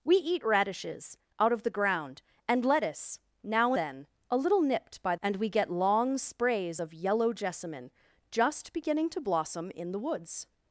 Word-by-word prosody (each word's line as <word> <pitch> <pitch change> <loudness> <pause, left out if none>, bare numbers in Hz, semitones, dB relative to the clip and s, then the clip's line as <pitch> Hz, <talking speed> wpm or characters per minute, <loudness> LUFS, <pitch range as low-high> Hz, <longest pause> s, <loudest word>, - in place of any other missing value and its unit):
We 345 - +7
eat 355 -2 +1
radishes 200 -4 0 0.2
out 225 +3 +5
of 235 - -1
the 235 - 0
ground, 185 - -1 0.2
and 245 +2 +3
lettuce, 290 +4 +1 0.2
now 230 +4 +3
then, 145 - -2 0.2
a 245 - +2
little 355 +9 +4
nipped 270 -7 -1
by; 180 -3 +1
and 200 0 0
we 220 +3 -1
get 210 0 +1
long 210 +9 +3
sprays 230 -10 -1
of 165 -1 -6
yellow 210 +7 +1
jessamine, 170 - -7 0.4
just 240 +9 0
beginning 315 0 0
to 360 +3 -6
blossom 165 - -2
in 175 +2 -8
the 200 - -3
woods. 270 - -5
215 Hz, 170 wpm, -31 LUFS, 175-260 Hz, 0.4 s, We